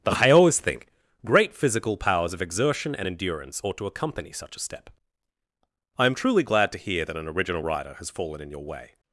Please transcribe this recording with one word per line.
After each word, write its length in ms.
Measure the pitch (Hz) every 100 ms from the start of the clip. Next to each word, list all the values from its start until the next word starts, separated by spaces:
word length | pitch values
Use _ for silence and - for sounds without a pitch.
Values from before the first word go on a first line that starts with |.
But 180 | - 98
I 100 | 123
always 280 | 160 180 -
think 280 | - 60 - _ _ _
great 280 | 80 156 214
physical 420 | - 139 110 110
powers 380 | 101 - 90 85
of 80 | 87
exertion 540 | 90 90 143 143 156
and 120 | 139
endurance 560 | 98 87 92 80 67 -
ought 160 | 101 -
to 80 | 98
accompany 460 | - 156 - 82
such 220 | - - -
a 40 |
step.... 300 | - - - _ _ _ _ _ _ _ _ _ _ -
I 60 |
am 100 | 127
truly 280 | 131 254 214
glad 300 | 131 107 101
to 60 | 90
hear 280 | - 87 78
that 100 | 80
an 100 | 80
ORIGINAL 360 | 80 92 85
writer 340 | 80 78 69 67
has 100 | -
fallen 300 | - 82 76
in 100 | 73
your 140 | 71
way. 300 | 73 71 62 _ _